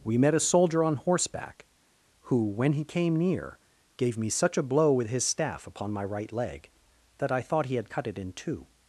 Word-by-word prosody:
We 110 +2 0
met 145 +5 +6
a 160 - +5
soldier 165 +1 +5
on 160 -1 +2
horseback, 180 +2 -2 0.6
who, 120 -4 +1
when 120 +9 +1
he 155 +2 -2
came 170 +1 0
near, 170 0 -1 0.4
gave 120 -2 -1
me 110 -1 -2
such 175 - +2
a - - +3
blow 145 +2 +4
with 125 -4 +1
his 125 0 0
staff - - -1
upon 100 +1 -8
my 100 -1 -5
right 105 +2 -6
leg, 120 +1 -6 0.5
that 140 -1 -2
I 130 - +1
thought 155 +4 -1
he 130 -1 -3
had 115 -3 -5
cut 115 - -5
it 100 - -8
in 90 -1 -9
two. - - -8
130 Hz, 215 wpm, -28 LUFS, 110-160 Hz, 0.6 s, met